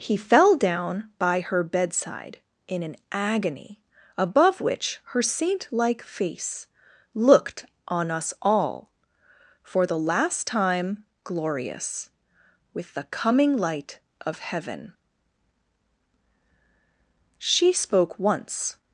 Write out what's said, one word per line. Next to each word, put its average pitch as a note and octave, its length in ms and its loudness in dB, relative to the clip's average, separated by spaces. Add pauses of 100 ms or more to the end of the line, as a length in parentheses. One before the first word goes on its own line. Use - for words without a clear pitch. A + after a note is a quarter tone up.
he G#3 160 -2
fell E4 400 6
down F3+ 500 -2 (120)
by F3+ 220 0
her F3 220 0
bedside - 760 -4 (280)
in F3+ 140 -4
an D#3+ 140 -10 (160)
agony, G3+ 680 -4 (360)
above C#4+ 460 4
which - 360 -2 (100)
her B3 140 0
saint F4 500 -2
like A#3 300 0
face - 680 -8 (460)
looked A#3 520 6 (200)
on E3+ 240 -2
us E3 220 -4 (100)
all, E3 480 0 (720)
for F#3 240 0
the E3+ 120 -2
last F3 500 -2
time, F#3+ 560 -2 (220)
glorious D3+ 840 -6 (640)
with - 220 -10
the C#3 100 -6
coming C4+ 540 2
light E3 420 -4 (260)
of D#3 140 -4
heaven. C#3 540 -8 (2500)
She - 360 2
spoke F3+ 440 0
once - 600 -4 (160)